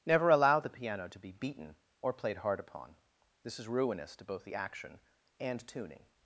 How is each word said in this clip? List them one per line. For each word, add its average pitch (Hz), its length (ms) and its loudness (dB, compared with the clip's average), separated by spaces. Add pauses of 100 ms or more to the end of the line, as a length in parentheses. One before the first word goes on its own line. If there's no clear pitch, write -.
Never 165 260 6
allow 143 300 8
the 143 100 -4
piano 104 400 -6
to 95 100 -14
be 95 120 -12
beaten 92 440 -8 (260)
or 127 100 0
played 107 260 -4
hard 98 220 0
upon. 69 360 -14 (480)
This - 160 -10
is 110 80 -10
ruinous 113 480 -2
to - 100 -18
both 95 200 -8
the 98 100 -10
action - 440 -8 (400)
and 123 280 -4
tuning. 87 380 -10 (200)